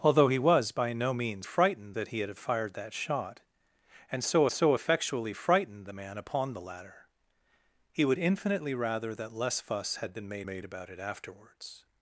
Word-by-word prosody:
Although 150 -2 +8
he 130 0 +3
was 150 -6 +5
by 120 -1 -1
no 125 +3 0
means 115 -6 -4
frightened 175 - +2
that 105 +1 -5
he 115 - -4
had 100 -1 -5
fired 110 -5 -2
that - - -9
shot, - - -4 0.7
and 130 -1 -3
so 155 +5 +5
so 160 -3 +5
effectually 135 -9 +1
frightened 175 - +2
the 100 - -12
man 100 +1 -11
upon 135 +4 -3
the 105 - -10
ladder, 90 +1 -14 0.8
he 155 - +2
would 130 -2 +3
infinitely 185 -4 0
rather 115 -2 -2
that 110 0 -9
less 125 +2 -1
fuss 100 -1 -3
had - - -7
been 100 -1 -10
made 100 -1 -8
made 95 -1 -8
about 90 -1 -11
it 95 - -15
afterwards. - - -11
115 Hz, 185 wpm, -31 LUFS, 100-145 Hz, 0.8 s, Although